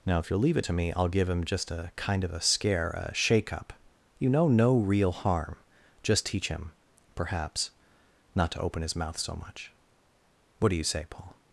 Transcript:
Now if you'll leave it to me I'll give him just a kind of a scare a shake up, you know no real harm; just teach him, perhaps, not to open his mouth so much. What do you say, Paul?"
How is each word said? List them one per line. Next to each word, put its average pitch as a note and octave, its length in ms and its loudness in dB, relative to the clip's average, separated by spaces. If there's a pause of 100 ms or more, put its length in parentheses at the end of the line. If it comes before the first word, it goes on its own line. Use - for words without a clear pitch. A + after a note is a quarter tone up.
Now F2+ 140 4
if D#2+ 100 -4
you'll F#2+ 100 0
leave D3+ 180 2
it - 80 0
to F2+ 100 -2
me E2+ 200 0
I'll F2+ 160 2
give F2+ 200 2
him F2 140 0
just - 280 -4
a E2+ 240 -8
kind G2 280 -2
of F2 80 -4
a E2+ 100 -8
scare E2+ 500 0
a E2+ 220 -6
shake - 380 2
up, - 220 -10 (440)
you C3+ 120 0
know D3+ 180 4
no B2 300 6
real G2+ 340 4
harm; F2 460 -2 (460)
just - 220 2
teach - 240 -4
him, D#2+ 240 -8 (420)
perhaps, E2+ 560 -4 (640)
not E2+ 180 2
to - 80 -8
open E2+ 200 -4
his D#2+ 140 -4
mouth E2 220 -4
so - 180 -8
much. - 380 -14 (880)
What A2 100 4
do F2+ 60 2
you D#2+ 80 -2
say, D#2 260 -4
Paul?" - 300 -18 (140)